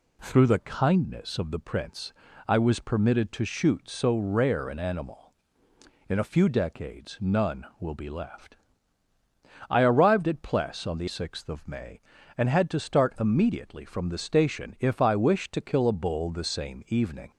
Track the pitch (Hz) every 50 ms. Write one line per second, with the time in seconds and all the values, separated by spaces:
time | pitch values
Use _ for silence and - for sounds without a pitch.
0 | _ _ _ _ - - - 131 131 120 110 87 _ - - - 135 143 185 185
1 | 143 - 120 113 - - - - 90 78 80 85 - - - 92 85 78 _ -
2 | - - _ _ - - - - - - 104 113 117 120 117 - - - 123 107
3 | 104 117 123 120 113 - - - 113 - - - - 156 107 - _ - - -
4 | - 123 120 113 104 98 98 110 127 139 104 76 67 65 69 78 87 92 90 85
5 | 71 - - - - _ _ _ _ _ _ _ _ _ _ _ - - _ _
6 | _ _ 95 101 107 - - 165 185 190 117 120 90 - _ - 82 64 - -
7 | - - - - 101 92 98 110 107 85 67 65 62 - _ _ 90 82 76 71
8 | 73 71 73 85 85 - - - - - - _ _ _ _ _ _ _ _ _
9 | _ _ _ _ _ _ _ _ _ _ - - - - - 120 127 123 120 127
10 | 170 202 220 214 160 165 160 - - - - 101 73 - - - - 98 85 82
11 | 87 80 - - 90 82 - - - - 80 - - - - - 123 - - -
12 | _ _ _ - - - - - 120 123 135 175 190 - - 151 - - - 151
13 | 131 123 - - 113 110 107 147 214 240 - - - _ - 78 71 - - 98
14 | 90 87 85 85 - - - 156 160 147 - - - - - _ - 131 127 -
15 | 135 110 107 104 107 151 196 190 - - - - - - - 139 123 120 110 85
16 | 85 87 78 76 82 85 82 85 82 - - - 73 69 65 65 - _ 113 120
17 | 117 90 73 64 58 - _